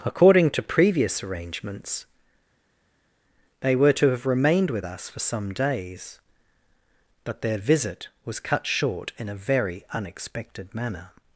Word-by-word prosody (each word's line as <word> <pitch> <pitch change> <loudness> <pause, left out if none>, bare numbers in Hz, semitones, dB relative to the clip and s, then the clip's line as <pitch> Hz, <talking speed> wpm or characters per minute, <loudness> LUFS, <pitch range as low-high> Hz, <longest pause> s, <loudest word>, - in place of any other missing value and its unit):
According 180 -3 +7
to - - -2
previous 170 -3 +3
arrangements, 95 +2 -7 1.5
they 130 -1 +2
were 140 +2 +6
to 145 - +4
have 125 0 -3
remained 150 +9 +3
with 105 -7 -4
us 90 0 -9
for - - -14
some 100 -4 -3
days; 120 -10 -4 1.1
but - - -8
their 110 -2 -2
visit 150 +8 0 0.2
was - - -6
cut - - -2
short - - -1
in 115 - -9
a 100 - -7
very 100 -3 -1
unexpected 95 -1 -9
manner. 100 -6 -7
115 Hz, 130 wpm, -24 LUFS, 95-140 Hz, 1.5 s, According